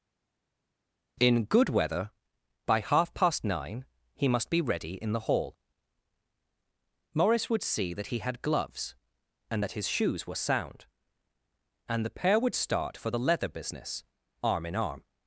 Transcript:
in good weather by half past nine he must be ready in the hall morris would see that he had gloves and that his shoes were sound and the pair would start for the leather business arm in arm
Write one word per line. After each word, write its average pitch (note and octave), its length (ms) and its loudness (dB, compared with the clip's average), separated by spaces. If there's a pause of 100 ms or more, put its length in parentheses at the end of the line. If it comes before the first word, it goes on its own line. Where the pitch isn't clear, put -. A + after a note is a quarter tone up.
(1200)
in A#2+ 260 4
good A#3 220 6
weather F2+ 420 0 (540)
by A2+ 140 2
half D#3 340 2
past E3+ 320 0
nine F#2+ 440 -4 (260)
he C#3 160 0
must A#2+ 220 0
be E3+ 100 2
ready F#2 400 -2
in G#2+ 120 -2
the A2+ 120 -2
hall E2+ 320 0 (1600)
morris G#3+ 340 2
would A3+ 140 2
see F2 320 -2
that G2+ 180 -6
he A#2 60 -2
had B2 240 -6
gloves - 520 -2 (540)
and G#2 160 0
that G2+ 160 -4
his G#2 80 -4
shoes B2+ 400 -2
were - 220 -6
sound A2+ 380 -4 (1040)
and A#2 160 0
the A2 60 -2
pair G3+ 300 2
would A#3+ 160 0
start D#2+ 400 -2
for - 160 -4
the A#2+ 80 0
leather C3 300 0
business - 540 -10 (400)
arm E2 220 2
in E2+ 100 -4
arm D2+ 280 -2 (240)